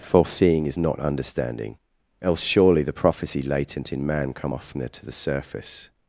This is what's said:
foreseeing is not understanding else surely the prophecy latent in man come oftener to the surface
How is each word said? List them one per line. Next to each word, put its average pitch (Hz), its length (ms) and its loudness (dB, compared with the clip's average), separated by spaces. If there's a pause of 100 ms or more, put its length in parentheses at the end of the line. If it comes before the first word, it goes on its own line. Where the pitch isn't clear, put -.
foreseeing 82 640 4
is 71 140 -4
not 82 220 0
understanding 62 760 -4 (440)
else 85 200 0
surely 92 420 6
the 71 100 -2
prophecy - 480 0
latent 69 520 -4
in 67 120 -4
man 73 280 -2
come 65 220 -6
oftener 64 380 -8
to - 160 -12
the 62 60 -10
surface - 800 -6 (180)